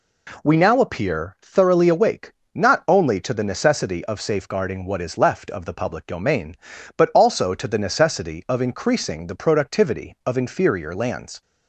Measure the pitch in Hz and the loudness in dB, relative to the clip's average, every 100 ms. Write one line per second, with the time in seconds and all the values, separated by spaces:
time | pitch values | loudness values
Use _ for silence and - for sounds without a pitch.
0 | _ _ - - 147 160 185 254 233 - | _ _ -20 -4 2 4 6 4 0 0
1 | 98 78 87 _ _ - 185 175 175 165 | -2 -2 -6 _ _ 2 4 6 4 4
2 | 214 - - _ _ - 226 277 - 190 | 0 -2 -14 _ _ 0 2 2 4 4
3 | 151 98 - 110 104 92 151 143 117 87 | 4 0 -2 -4 -4 0 0 2 -4 -4
4 | - 104 - 101 - 98 92 95 90 95 | -6 -6 -4 -4 -4 -6 -4 -6 -6 -6
5 | 85 - 165 - - 95 82 - 92 80 | -6 0 0 0 -10 -10 -10 -6 -6 -8
6 | - 87 113 139 78 80 - - - - | -10 -4 -2 -2 -6 -16 -20 -20 -18 0
7 | 160 170 233 - 92 92 - 107 98 - | 4 6 4 2 -2 -2 -4 -2 -2 2
8 | 156 - 90 80 - 127 127 - 233 254 | 0 0 -8 -10 -6 -4 -4 -2 -2 -2
9 | - 80 85 95 160 151 139 - 180 82 | -4 -8 -10 -4 0 2 0 0 0 0
10 | - _ - 127 123 - 185 98 76 90 | -8 _ -4 -2 -4 0 0 0 -6 -6
11 | 123 73 - - _ _ | -6 -6 -12 -20 _ _